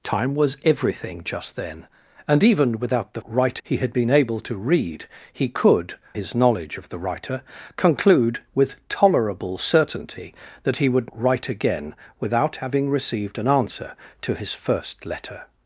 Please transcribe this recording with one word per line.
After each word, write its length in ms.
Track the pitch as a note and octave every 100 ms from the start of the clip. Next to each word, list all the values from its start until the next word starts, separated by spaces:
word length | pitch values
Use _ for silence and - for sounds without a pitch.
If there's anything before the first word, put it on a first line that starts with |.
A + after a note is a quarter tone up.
Time 300 | - G2+ B2+
was 240 | C#3+ D3 -
everything 600 | E3 C#3 A#2+ - A2 E2+
just 320 | - F#2+ -
then, 320 | - F2 D#2+ - _ _ - -
and 160 | D3
even 360 | G#3+ D#3+ C3 A2
without 340 | A#2 B2 -
the 80 | A#2 -
write 340 | A#2 B2+ -
he 140 | - C3
had 160 | B2+
been 180 | B2+ A#2
able 300 | D3 A#2+ A2+
to 160 | - G#2
read, 500 | A2+ E3+ F2+ D2+ - - -
he 160 | - C3
could, 460 | - G#3+ G#2 F2 - _
his 220 | G#2+ F#2+
knowledge 420 | A#2+ B2 G#2 D2+ -
of 140 | -
the 80 | F2
writer, 440 | F#2 F2 - C3 - - - -
conclude 640 | F3+ C#3 G3+ E3 A#2 A#2 _ C3+
with 200 | C3+ - _
tolerable 720 | - G3+ D3+ A2 G2 F#2+ F#2
certainty 760 | - D#3+ D3+ - B1 - - - - -
that 140 | C#3+ B2
he 100 | C#3
would 240 | B2+ A#2
write 340 | - B2 B2+ -
again 480 | G#2+ A#2 E2 D2+ - - _
without 380 | G#2+ A#2 D3+ -
having 320 | C3 C#3 C#3
received 480 | C#3 - A2 G2+ -
an 100 | A2+
answer 480 | C#3 A2+ - - - - _
to 100 | -
his 200 | G#2 G2+
first 500 | - - G2 - -
letter. 400 | - D#2 - E2 - _